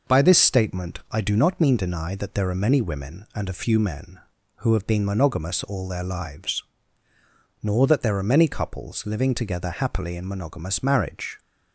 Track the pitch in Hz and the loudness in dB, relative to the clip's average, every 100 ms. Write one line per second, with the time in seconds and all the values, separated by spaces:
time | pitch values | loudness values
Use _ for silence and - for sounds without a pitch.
0 | _ - 151 180 - 117 107 92 87 - | _ 4 6 6 6 4 2 -2 -6 -8
1 | - 110 101 104 160 - 151 120 90 85 | -4 -2 2 4 2 4 2 2 0 -2
2 | 82 98 98 - 92 92 110 139 92 71 | -4 -4 -4 -2 -2 0 2 2 0 -4
3 | 69 82 104 110 95 90 - 110 101 71 | -8 -12 -10 -6 -6 -4 0 2 2 -4
4 | - 90 _ _ _ _ 113 110 - 107 | -12 -20 _ _ _ _ 2 2 2 0
5 | 101 101 139 87 80 - - 98 92 90 | 2 2 2 0 -4 -6 -6 -6 -4 -4
6 | 92 90 82 76 - - _ _ _ _ | -4 -4 -6 -8 -8 -8 _ _ _ _
7 | _ _ _ _ _ _ 107 107 135 151 | _ _ _ _ _ _ -2 2 4 4
8 | 117 98 98 143 160 - 90 - 57 - | 2 0 2 4 4 2 -4 -6 -10 -8
9 | 104 107 131 123 104 87 90 - 131 - | -6 -2 0 0 -2 -2 -4 -2 -2 -2
10 | 87 87 92 98 82 - 87 - 135 139 | -4 -6 -6 -6 -8 -8 -6 -4 0 0
11 | 87 - - - _ _ _ | 0 -6 -12 -12 _ _ _